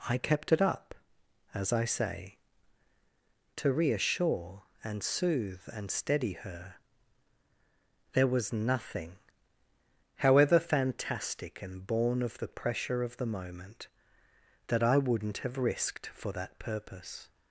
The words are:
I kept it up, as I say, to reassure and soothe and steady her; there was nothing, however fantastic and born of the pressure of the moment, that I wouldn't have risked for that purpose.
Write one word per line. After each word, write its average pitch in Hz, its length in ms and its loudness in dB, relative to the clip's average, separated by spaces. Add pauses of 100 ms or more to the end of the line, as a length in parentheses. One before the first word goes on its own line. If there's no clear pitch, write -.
I 123 80 2
kept - 340 2
it 160 120 6
up, - 320 -2 (580)
as 98 180 -2
I 117 140 2
say, 95 520 -4 (1160)
to - 160 2
reassure 117 920 0 (200)
and 107 200 -4
soothe 113 580 -2 (100)
and 101 200 -6
steady 143 420 0
her; 87 440 -10 (1400)
there 135 120 6
was 123 260 0
nothing, 107 680 -2 (960)
however 143 440 8
fantastic - 1000 -2
and 95 240 -8
born 120 380 2
of 120 160 -4
the 107 80 -4
pressure - 560 -2
of 120 140 -6
the 123 100 -2
moment, 92 640 -8 (800)
that 113 120 2
I 120 160 6
wouldn't 113 420 0
have 127 200 -6
risked - 480 -2
for - 240 -8
that 92 260 -8
purpose. - 720 -10 (220)